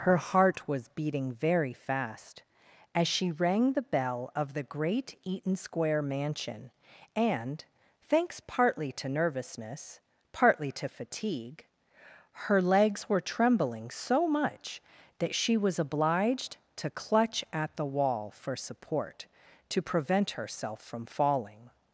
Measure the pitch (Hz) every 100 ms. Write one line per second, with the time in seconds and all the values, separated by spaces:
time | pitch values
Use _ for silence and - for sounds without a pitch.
0 | 180 180 - 185 190 - - 139 117 -
1 | 151 143 131 117 156 175 139 117 - 135
2 | 120 107 - - _ _ - - _ 170
3 | 170 - 185 156 175 202 254 269 240 143
4 | 127 123 127 - 143 143 135 147 156 233
5 | - - 185 185 190 185 - 165 160 151
6 | 143 139 147 151 - 110 123 _ _ -
7 | - - 226 135 120 151 - _ _ _
8 | _ 311 349 - - - 247 - 147 -
9 | 135 143 165 131 - - 110 135 - -
10 | _ _ _ - 240 - 147 - 135 -
11 | 123 - 220 143 117 156 - _ _ _
12 | - - _ - - 196 180 190 214 202
13 | - 196 - - 240 226 139 113 120 -
14 | - 262 339 294 285 - - - _ -
15 | - _ 175 - - 226 202 175 143 151
16 | 156 170 214 262 - - _ - 156 -
17 | - 214 226 - - 160 156 - 147 139
18 | 139 117 104 - - 123 - 127 - 151
19 | 110 - - _ - - _ 196 - 175
20 | 139 190 208 - 110 - 113 110 - 117
21 | 117 - 143 139 101 104 120 _ _